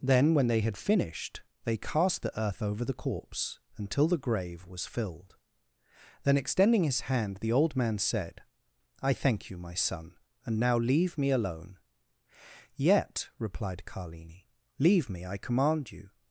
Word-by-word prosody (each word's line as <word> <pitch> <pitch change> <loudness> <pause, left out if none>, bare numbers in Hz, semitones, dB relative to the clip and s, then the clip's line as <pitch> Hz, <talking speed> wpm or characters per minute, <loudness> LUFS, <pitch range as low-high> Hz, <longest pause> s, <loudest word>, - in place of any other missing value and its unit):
Then, 135 +4 +5
when 140 -5 +4
they 115 -1 +3
had 110 -2 -1
finished, 110 - -1 0.2
they 115 -1 0
cast 170 - +1
the - - -4
earth 105 0 -2
over 105 +2 -1
the 135 - -2
corpse, - - -4 0.2
until 105 +9 +1
the 175 +1 +2
grave 95 - -3
was 90 -1 -6
filled. 95 -5 -6 0.9
Then, 140 0 +5
extending 190 - +4
his 140 -5 +1
hand, 110 -7 -1
the 110 +3 -2
old 150 +5 +3
man 115 -5 0
said; 100 -5 -1 0.6
'I 135 0 +4
thank 125 -7 -1
you, 90 - -9
my 85 0 -10
son; 85 -1 -1 0.3
and 110 -1 -2
now 120 +1 +4
leave 145 +8 +2
me 140 0 +2
alone.' 95 -8 -2 1.0
"'Yet,' - - +2
replied 100 -3 -6
Carlini. 85 0 -12 0.3
"'Leave 170 0 +5
me, 90 -4 -7
I 95 +2 -5
command 135 +4 +1
you. 100 - -15
115 Hz, 160 wpm, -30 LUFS, 95-135 Hz, 1.0 s, Then